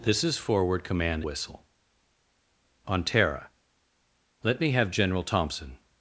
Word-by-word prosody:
"This 110 Hz, -2 st, +3 dB
is 165 Hz, -5 st, +1 dB
forward 90 Hz, -4 st, +1 dB
command 85 Hz, -3 st, -1 dB
Whistle. 75 Hz, -3 st, -7 dB, 1.2 s
On 95 Hz, -2 st, -1 dB
Terra. -, -, +2 dB, 0.9 s
Let 120 Hz, +3 st, +1 dB
me 160 Hz, -3 st, +2 dB
have 120 Hz, -7 st, +3 dB
General 95 Hz, -2 st, +1 dB
Thompson." 65 Hz, +1 st, -2 dB
95 Hz, 120 wpm, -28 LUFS, 85-115 Hz, 1.2 s, This